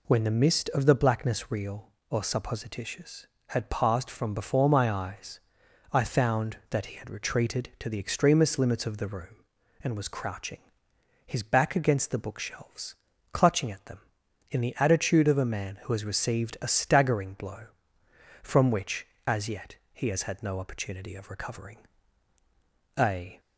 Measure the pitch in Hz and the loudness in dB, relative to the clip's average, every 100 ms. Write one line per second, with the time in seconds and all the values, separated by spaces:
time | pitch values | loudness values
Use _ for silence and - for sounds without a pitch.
0 | - 120 107 113 147 - - 143 139 131 | 2 2 4 4 4 2 -2 2 4 6
1 | 135 117 123 110 - 107 98 101 - _ | 4 4 -2 -4 -4 -6 -4 -8 -14 _
2 | _ 113 - 117 - 110 113 - 113 - | _ -4 -2 -4 -4 -8 -8 -10 -10 -12
3 | - - - _ _ 131 104 - 117 117 | -16 -20 -20 _ _ -6 -4 0 2 2
4 | - - 113 101 - 131 143 143 120 98 | -2 -6 -4 -4 0 4 6 6 4 0
5 | 92 98 - - _ _ _ _ - 131 | -6 -10 -18 -20 _ _ _ _ -2 0
6 | 110 - 120 110 110 - _ 110 - - | 2 2 2 2 -2 -8 _ -4 -4 -14
7 | - 104 - 123 117 123 120 _ 117 107 | -12 -8 -2 0 0 -2 -6 _ -6 -6
8 | - - 143 151 160 - 127 117 117 104 | -6 2 4 6 4 2 0 0 -4 -6
9 | 101 98 - - _ _ _ _ 135 107 | -6 -8 -12 -20 _ _ _ _ -6 -6
10 | 98 - 104 90 - - _ _ _ _ | -6 -6 -8 -8 -12 -14 _ _ _ _
11 | _ _ - 127 - 131 151 - 151 143 | _ _ -6 -6 2 2 2 2 2 2
12 | - 127 - - - - - - - - | 0 -4 -6 -8 -12 -12 -18 -16 -16 -16
13 | _ _ _ - 175 - 123 92 - - | _ _ _ 4 4 4 -6 -8 -14 -18
14 | _ _ _ _ _ 131 120 - 143 165 | _ _ _ _ _ -2 -2 2 4 6
15 | - 165 151 139 123 107 98 98 - 113 | 6 6 6 4 2 0 -4 -10 -4 -4
16 | 104 104 - 117 113 - 120 - - 143 | -2 -2 0 0 -2 -6 -4 -2 4 4
17 | 131 110 95 95 95 98 113 _ _ _ | 4 -2 -4 -10 -12 -12 -18 _ _ _
18 | _ _ - - - 143 131 107 - - | _ _ -20 -20 2 4 4 2 -2 -10
19 | - _ - 107 104 98 - - _ - | -10 _ -4 -2 -4 -8 -12 -20 _ -6
20 | 127 95 - 98 104 95 92 - - 92 | -4 -4 -6 -6 -6 -6 -8 -10 -10 -10
21 | 95 95 98 92 - 113 95 110 _ _ | -10 -14 -14 -10 -10 -10 -16 -20 _ _
22 | _ _ _ _ _ _ _ _ _ - | _ _ _ _ _ _ _ _ _ 0
23 | 113 92 90 - _ | 0 0 -8 -16 _